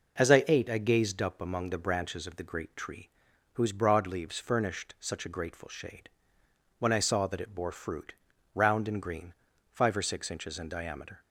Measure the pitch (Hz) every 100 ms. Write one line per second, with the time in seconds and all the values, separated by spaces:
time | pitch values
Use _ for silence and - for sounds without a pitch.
0 | _ - 127 139 131 147 120 113 107 117
1 | 107 95 95 - 90 90 90 87 92 87
2 | 87 87 85 - 87 82 78 - - -
3 | - _ _ _ _ - 117 98 107 107
4 | 98 92 82 - - 117 101 - - -
5 | - - - 87 85 - - - - -
6 | - _ _ _ _ _ _ _ 117 110
7 | - 104 98 92 90 92 87 - - 78
8 | - - _ _ _ - 107 107 107 104
9 | 90 82 85 _ _ _ _ - 120 101
10 | - 85 - 80 98 90 80 85 85 71
11 | - - _